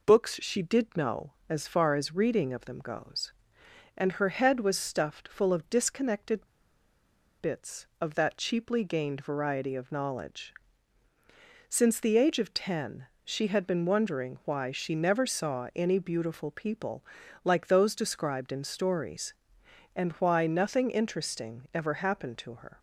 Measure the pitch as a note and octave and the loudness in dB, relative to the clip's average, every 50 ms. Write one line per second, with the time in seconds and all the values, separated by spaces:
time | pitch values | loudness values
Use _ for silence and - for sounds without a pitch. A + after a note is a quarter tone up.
0 | _ - C3+ A#3 - - - - - - - G#3 E3+ - - A#3+ A#3 _ - E3+ | _ 8 8 8 8 0 -10 -8 -8 -4 -4 -4 -2 4 2 2 2 _ -2 -2
1 | D3 A#2 - - - D3 _ _ _ - D#3+ D3 - - - F3 E3 D3+ C#3+ D3 | -2 0 -2 -4 -8 -12 _ _ _ -6 -4 -4 -4 0 2 4 4 4 4 2
2 | C#3 - D#3 F#3 G#3+ A#3+ A#3 G#3+ D3+ C3 B2+ A#2 - - B2 - - A#2+ A2 A2+ | 0 -2 0 2 2 2 2 2 0 0 -4 -6 -8 -10 -12 -12 -10 -10 -10 -10
3 | A#2 - - - - - _ _ _ _ _ _ - - - - - - _ - | -10 -10 -8 -8 -8 -10 _ _ _ _ _ _ -20 -20 -20 -20 -20 -20 _ -2
4 | F#3+ F#3+ F3+ - G3+ F#3 - - C4 C4 C4+ B3 G3+ G3 F#3 - - - - - | -2 -2 2 2 0 0 2 4 4 4 4 4 2 0 0 0 -4 -4 0 0
5 | D3+ D3+ - - _ - - - G#3 F#3 F3+ E3 - _ - A#3+ - - - - | -2 -2 -4 -12 _ -20 -2 0 2 2 2 0 0 _ 0 0 0 0 -4 -2
6 | C#4 B3+ G#3 G3+ _ - A3 G3 _ _ _ _ _ _ _ _ _ _ _ _ | -2 -2 -2 -4 _ -4 -4 -4 _ _ _ _ _ _ _ _ _ _ _ _
7 | _ _ _ _ _ _ _ _ - E3 B2 - - - - - - _ _ _ | _ _ _ _ _ _ _ _ -4 -4 -4 -4 -8 -14 -14 -14 -16 _ _ _
8 | E3+ D#3 D3 - D#3 D3 - - - - A#3+ A3+ A3+ - A#3 A#3 G#3+ E3+ E3+ D#3+ | -6 -2 0 0 0 0 0 -4 -4 -2 -2 -2 -2 0 -2 -2 0 0 -2 -2
9 | D3 C#3+ C#3 C3+ - - C#3+ D3 D3 D3 C#3 C3+ C3+ C#3 C3 C3 B2+ - D3+ C#3+ | 0 -2 -4 -6 -6 -4 -4 -2 -2 -2 -2 -2 -2 -4 -6 -6 -6 -6 -4 -4
10 | C#3 C#3 C3 A#2 D#2+ - - - - - _ - _ _ _ _ _ _ _ _ | -2 -2 -4 -6 -8 -10 -12 -14 -16 -16 _ -20 _ _ _ _ _ _ _ _
11 | _ _ _ _ _ - - - - - - - _ _ - - A#3+ A#3 A3 - | _ _ _ _ _ -20 -20 -20 -20 -20 -20 -20 _ _ 2 4 4 4 4 2
12 | - A3+ G#3+ A3+ C4 D#4+ - - G#3 - _ - - G3 F3+ D#3 C3+ A2 - - | 0 4 6 6 6 4 2 0 -4 -4 _ -8 -4 -2 -2 -2 -4 -6 -8 -12
13 | C3 _ _ _ _ - - - A3 F#3+ F#3+ G#3 F3+ - F#3 F3 E3+ F3 G3 G#3+ | -16 _ _ _ _ -10 -4 -2 -2 0 0 0 0 0 0 0 2 2 2 2
14 | A3 F#3+ D#3 C3 B2+ B2+ C3 C3+ _ - D3 C#3 C3 B2+ C3+ - - - E3 D#3 | 2 0 -2 -4 -4 -6 -8 -10 _ -4 -4 -2 -4 -4 -6 -6 -4 -4 -2 2
15 | E3 F3+ G3+ A#3 C4 A#3+ - - E3 D3+ C3 B2 B2 - _ - F3 F3+ F#3 G3 | 2 2 2 2 0 -2 -2 -4 -2 -2 -2 -4 -6 -6 _ -2 0 2 2 0
16 | F3+ - E3+ E3+ E3 E3 D#3+ - - D3 _ - - G#3 A3 _ - A2+ A2+ A#2+ | 0 -2 -2 -2 -2 -2 -4 -6 -8 -8 _ -6 -6 -6 -6 _ -6 -8 -8 -8
17 | _ - - - - - - - _ F3+ F3+ D#3+ - - F#3+ F#3 G3+ G#3+ - - | _ -20 -20 -20 -20 -20 -20 -4 _ 2 2 2 4 4 6 6 6 4 2 -2
18 | A3 - - - - D3 C3+ C3 C3+ - C3+ C3+ C#3 - - - F#3+ F#3 F#3 E3 | -4 -4 -4 -4 -4 -2 -2 -4 -4 -6 -6 -6 -6 -8 -6 -2 -2 0 0 -2
19 | C3 E2+ D#2 - - - - _ _ _ _ _ _ - - - - _ _ F#3 | -4 -6 -8 -10 -10 -12 -12 _ _ _ _ _ _ -20 -20 -20 -20 _ _ -4
20 | F3+ F3 D#3+ - F#3 F3 E3+ E3 E3 D#3+ D#3+ E3+ G3 G3+ - C4 B3+ A#3+ - G#3+ | -2 -2 0 2 2 4 4 4 4 2 2 2 0 2 2 0 0 2 0 0
21 | A3+ G#3+ - E3+ D3+ - - - B2 A2+ A2+ A#2+ C3 - - E3+ D3+ D#3 D3 - | -2 0 -2 -6 -6 -6 -6 -8 -8 -10 -10 -14 -16 -8 -6 -2 -2 -2 -2 0
22 | E3+ F#3+ G3+ - - C3 A#2 - - B2 A#2 A#2 - - - - | 0 -2 -2 -2 -6 -10 -10 -10 -12 -14 -14 -14 -16 -20 -18 -18